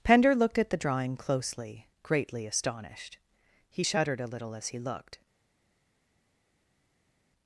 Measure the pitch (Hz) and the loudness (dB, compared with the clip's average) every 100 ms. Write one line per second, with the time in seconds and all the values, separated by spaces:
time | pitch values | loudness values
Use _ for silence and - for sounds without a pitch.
0 | - 240 269 262 226 - 214 170 151 131 | 8 8 8 4 2 2 0 0 0 -2
1 | 127 131 - 135 - - 113 107 - _ | -2 -6 -2 -2 -2 -8 -12 -14 -20 _
2 | - 151 - 123 107 - 131 117 98 - | -2 0 0 -8 -4 -2 -4 -6 -12 -14
3 | - - _ _ _ _ _ - - 156 | -16 -18 _ _ _ _ _ -4 0 2
4 | 151 123 120 120 113 110 - 123 123 98 | 0 -2 -4 -6 -8 -8 -8 -6 -6 -8
5 | - - _ _ _ _ _ _ _ _ | -10 -20 _ _ _ _ _ _ _ _
6 | _ _ _ _ _ _ _ _ _ _ | _ _ _ _ _ _ _ _ _ _
7 | _ _ _ _ | _ _ _ _